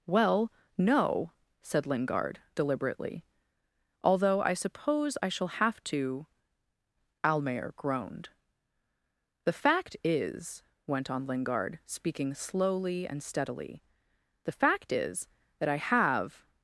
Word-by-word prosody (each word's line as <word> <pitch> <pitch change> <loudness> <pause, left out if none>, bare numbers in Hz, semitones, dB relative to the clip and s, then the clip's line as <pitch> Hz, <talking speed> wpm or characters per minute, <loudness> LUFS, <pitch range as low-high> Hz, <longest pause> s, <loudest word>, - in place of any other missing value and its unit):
"Well, 215 +3 +4 0.3
no!" 225 +10 +4 0.3
said - - 0
Lingard, - - -1 0.2
deliberately. - - -2 0.8
"Although 195 +1 +5
I 180 - +3
suppose 290 - -1
I 190 - +1
shall 185 0 -1
have 215 +6 +1
to..." 135 -1 -2 1.0
Almayer 145 -5 +1
groaned. 135 -4 -4 1.2
"The 170 - +3
fact 300 - +3
is," 165 +1 -1 0.2
went 135 -2 -2
on 130 +1 -3
Lingard, 130 +5 -2
speaking 145 -5 -3
slowly 185 +2 -1
and 145 -1 -7
steadily, 135 -4 -5 0.6
"the - - -3
fact 305 +8 +3
is - - -1 0.3
that 150 -2 +1
I 145 - +2
have 240 - +2
180 Hz, 110 wpm, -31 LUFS, 140-210 Hz, 1.2 s, Although